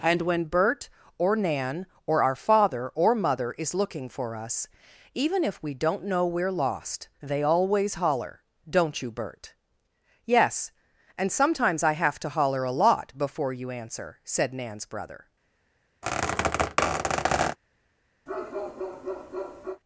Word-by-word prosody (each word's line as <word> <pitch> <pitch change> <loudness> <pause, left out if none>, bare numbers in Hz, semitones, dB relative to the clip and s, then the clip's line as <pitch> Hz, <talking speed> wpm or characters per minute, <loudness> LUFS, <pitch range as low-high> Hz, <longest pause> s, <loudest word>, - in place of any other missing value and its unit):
"And 170 +2 +4
when 170 -1 +1
Bert 185 - +2 0.3
or 185 +5 +4
Nan, 160 -4 -1 0.2
or 155 0 +4
our 130 0 +3
father 195 - +4
or 170 +8 +4
mother 130 - 0
is 160 +1 -4
looking 175 -9 -2
for 120 -3 -6
us, 115 +1 -3 0.5
even 330 +8 +1
if 200 - -3
we 150 -2 -5
don't 160 +6 0
know 185 -2 +1
we're 175 +2 0
lost, 185 - -3
they 145 0 -2
always 190 +6 +3
holler; - - -1 0.3
don't 165 -4 +2
you, 125 - -5
Bert?" 110 - -10 0.7
"Yes, - - +4 0.5
and 190 +1 0
sometimes 270 - +3
I 155 -1 +5
have 150 -2 +1
to 155 - -4
'holler' 140 -3 +1
a 130 - -1
lot 200 - +4
before 140 -1 -2
you 125 0 -7
answer," 120 -2 -9
said 130 - 0
Nan's 110 -4 -7
brother. - - -11
160 Hz, 125 wpm, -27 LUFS, 130-190 Hz, 0.7 s, I